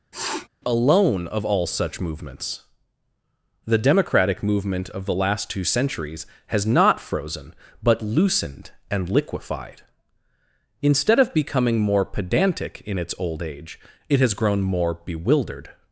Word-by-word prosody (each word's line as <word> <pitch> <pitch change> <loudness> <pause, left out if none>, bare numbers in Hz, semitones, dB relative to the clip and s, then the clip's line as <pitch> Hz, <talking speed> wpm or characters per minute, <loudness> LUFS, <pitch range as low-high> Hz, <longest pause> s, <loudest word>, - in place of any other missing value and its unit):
Alone 125 - +3
of 110 +3 -4
all 95 -5 +1
such - - -3
movements 80 -4 -6 1.0
the 115 0 +3
democratic 110 - +3
movement 100 -3 -1
of 95 0 -8
the - - -1
last 95 +2 -1
two 95 - -4
centuries 80 - -1 0.2
has 105 0 -1
not 110 - +5
frozen, 75 0 -7 0.3
but 115 -1 +3
loosened 110 - 0 0.2
and 95 -3 -2
liquefied. - - -3 1.0
Instead 145 +9 +4
of 265 -3 +4
becoming 130 -7 +1
more 100 -2 +2
pedantic 165 - -1
in 100 -3 -4
its 85 -1 -4
old 85 -3 -4
age, 80 -1 -9 0.3
it 140 - +4
has 130 -5 +4
grown 100 -1 +1
more 90 -3 0
bewildered. 85 - -2
100 Hz, 130 wpm, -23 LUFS, 90-125 Hz, 1.0 s, not